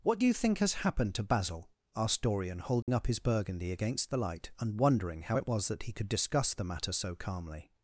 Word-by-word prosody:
"What 230 - +2
do 250 - +2
you 245 - +5
think 225 -3 +1
has 200 -1 +1
happened 125 - -1
to 110 - -1
Basil?" 90 -7 -2 0.3
asked 110 +4 +2
Dorian, 95 -6 -2
holding 120 +6 -2
up 125 -3 0
his 120 -4 +1
Burgundy 95 -7 -2
against 110 +8 0
the 135 - -2
light 85 -8 -5
and 110 -2 -5
wondering 105 - +2
how 110 +9 -2
it 135 - -1
was 110 -6 +2
that 110 - -5
he 120 - -9
could 110 -1 -7
discuss 125 +4 +5
the - - -6
matter 90 +1 -5
so 90 -1 +4
calmly. 85 -4 -10
110 Hz, 230 wpm, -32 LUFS, 90-125 Hz, 0.3 s, you